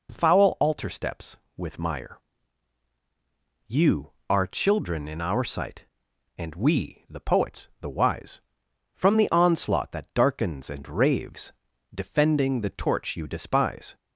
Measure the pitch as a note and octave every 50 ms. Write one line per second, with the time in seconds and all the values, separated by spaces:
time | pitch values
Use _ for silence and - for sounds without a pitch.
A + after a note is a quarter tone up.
0 | _ - - - E3+ D#3+ F3 G3 G3+ F#3+ - _ - D#3 D3+ - - F2+ - -
1 | - C2+ - _ - - - _ _ _ _ - F2+ D#2+ - - E2+ E2 D#2 C2
2 | G#1+ - - - _ _ _ _ _ _ _ _ _ _ _ _ _ _ _ _
3 | _ _ _ _ _ _ _ _ _ _ _ _ _ _ G#2+ C#3+ F3 D#3 G2 D2
4 | C#2+ - _ _ _ _ G2 G2 F#2 F#2 - - - G3 G#3 G#3+ D3 F2+ E2+ D#2
5 | D2 D2 - - E2+ - - B2 B2 - - - C#2 G#1+ - - - _ _ _
6 | _ _ _ _ _ _ _ - E2+ D#2+ D#2 E2+ G#2+ D3 F3 B2+ D2+ - - _
7 | _ _ D2+ D2+ _ - F3+ G3 - - - - - _ _ _ - C#3+ C3 -
8 | A#2 B2 F2 - - - - - _ _ _ _ _ _ _ _ _ _ _ _
9 | - G3+ A3 A3 A3 - - E3+ F3 F3 E3+ - - - G2 C#2+ A1 - - D#2
10 | D2 _ _ A#2+ A#2+ C#3 - - D3 - D#2 C2+ C2 - C#2+ C#2+ C#2 - D2 F#3
11 | B3+ D#3 C#3 F#2 G#1+ G1+ - - - - _ _ _ _ _ _ _ _ - -
12 | F#2+ - _ D#3 D3+ D#3 D#3 C#3 C3+ C3+ C3+ A#2+ G2+ G2 - - - D3+ A#2+ -
13 | - - - F2 D#2 D2 E2+ E2+ - - - C#3 C3 F2+ - - - - - _
14 | _ _ _